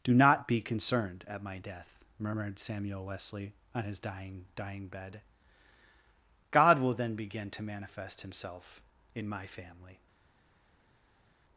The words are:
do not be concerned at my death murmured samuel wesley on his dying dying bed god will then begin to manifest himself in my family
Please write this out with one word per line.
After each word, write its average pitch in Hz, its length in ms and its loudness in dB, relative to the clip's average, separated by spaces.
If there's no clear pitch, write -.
do 123 120 6
not 139 320 8
be 117 140 4
concerned 104 640 0
at 101 160 -8
my 95 160 -8
death 92 420 -14
murmured 104 400 -2
samuel 101 440 -4
wesley 98 520 -6
on 117 100 -2
his 104 160 -6
dying 95 460 -8
dying 98 320 -8
bed 95 320 -12
god 156 280 8
will 127 140 4
then 113 220 -2
begin 104 360 -6
to - 120 -8
manifest 101 560 -8
himself 90 600 -10
in 107 140 -4
my 98 180 -6
family 92 540 -16